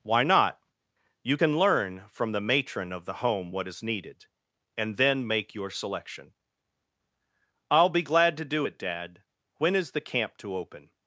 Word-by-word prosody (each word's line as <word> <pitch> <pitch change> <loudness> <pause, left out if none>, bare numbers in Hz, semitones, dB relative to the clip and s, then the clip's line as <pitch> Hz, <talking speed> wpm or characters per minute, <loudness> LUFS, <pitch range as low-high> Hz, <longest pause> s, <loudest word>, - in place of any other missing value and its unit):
"Why - - +4
not? - - +4 0.6
You 140 +3 +1
can 155 0 +2
learn 95 - +2
from 110 +1 -4
the 105 - -1
matron 110 -6 0
of 90 -1 -9
the - - -7
Home 100 -7 -2
what 95 -1 -4
is 90 - -12
needed, 110 -4 -6 0.5
and 110 -1 -3
then 135 -1 +3
make 110 -1 -1
your 100 -2 -7
selection." - - -8 1.4
"I'll 170 +5 +7
be 175 0 +2
glad 165 +1 +4
to 160 - -5
do 150 -1 -1
it, - - -5
Dad. 85 -1 -7 0.3
When 165 +5 +2
is 190 -3 0
the 150 - -3
camp 120 -6 -2
to 100 -3 -8
open?" 90 -2 -10
115 Hz, 175 wpm, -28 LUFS, 95-150 Hz, 1.4 s, I'll